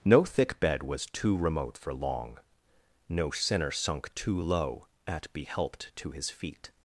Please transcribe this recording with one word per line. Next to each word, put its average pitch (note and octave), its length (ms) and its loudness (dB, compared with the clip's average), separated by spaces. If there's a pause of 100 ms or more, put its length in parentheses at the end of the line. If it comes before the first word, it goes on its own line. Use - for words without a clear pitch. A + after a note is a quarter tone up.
No B2 220 10
thick - 340 2
bed D2+ 220 2
was C2+ 240 -6
too G2+ 320 0
remote D#2+ 400 0
for - 160 -8
Long, B1+ 460 -6 (680)
no E2+ 220 0
sinner D2+ 400 0
sunk D2 460 -4
too F#2+ 240 -2
low E2 480 -2 (220)
at F2+ 260 -8
be D2+ 100 -6
helped - 520 -6
to - 160 -8
his D2 180 -8
feet. - 400 -12 (220)